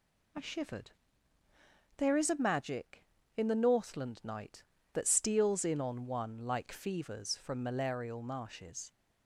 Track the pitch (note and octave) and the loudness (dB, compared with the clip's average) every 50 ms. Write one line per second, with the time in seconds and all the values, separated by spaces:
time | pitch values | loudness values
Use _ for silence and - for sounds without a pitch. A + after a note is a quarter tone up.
0 | _ _ _ _ _ _ _ D4 - - - E4 D4 - - G#2 - - _ _ | _ _ _ _ _ _ _ -10 -10 -6 -4 -4 -4 -4 -6 -10 -10 -12 _ _
1 | _ _ _ _ _ _ _ _ _ _ _ _ - _ _ _ _ _ _ - | _ _ _ _ _ _ _ _ _ _ _ _ -20 _ _ _ _ _ _ 2
2 | C#4+ C#4 C#4 D4+ D#4 E4+ E4+ C#4+ B3+ G#3 E3+ C#3+ - - C#3 A#2+ - _ - - | 4 4 6 6 4 4 2 4 4 2 2 2 0 -2 -6 -6 -6 _ -20 -20
3 | _ _ _ _ _ _ _ - A3+ A3 A3 A3+ A#3 B3 B3 A#3 G#3 - - D3+ | _ _ _ _ _ _ _ -2 0 2 2 4 6 6 6 6 2 -2 -6 -6
4 | C3 B2 A2+ - - A2+ A2 G#2+ G2+ - - - _ _ _ _ _ _ _ - | -6 -6 -6 -8 -8 -8 -6 -6 -8 -10 -16 -20 _ _ _ _ _ _ _ 0
5 | - - - - - A3 G#3+ G#3+ G#3+ G#3 G3+ F#3 - E3+ D#3 D3 C3+ B2+ B2 B2 | 2 4 4 4 4 4 4 6 6 6 4 2 0 0 0 0 0 -2 -4 -6
6 | B2 B2 B2+ A#2+ A2+ A2 A2+ A2+ A#2 B2 B2 A#2+ - - - - - G3 F#3+ E3+ | -4 -2 -2 -2 -2 -4 -6 -8 -4 -2 -2 -2 -2 -6 -14 -8 -6 -4 -4 -4
7 | D3 - G#2 G#2+ G2+ - - - - - C3+ B2 B2 B2 B2 C3 C3+ C3 B2+ B2 | -4 -6 -8 -8 -4 -6 -6 -6 -4 -6 -4 -4 -2 -2 -2 0 0 -2 -2 -4
8 | A#2+ A#2 A#2 A#2 A#2 B2 C3 C3 A#2 G#2+ - - F#2+ E2 - - - - _ _ | -4 -6 -8 -8 -6 -6 -6 -6 -8 -10 -12 -16 -16 -12 -12 -12 -12 -12 _ _
9 | _ _ _ _ _ | _ _ _ _ _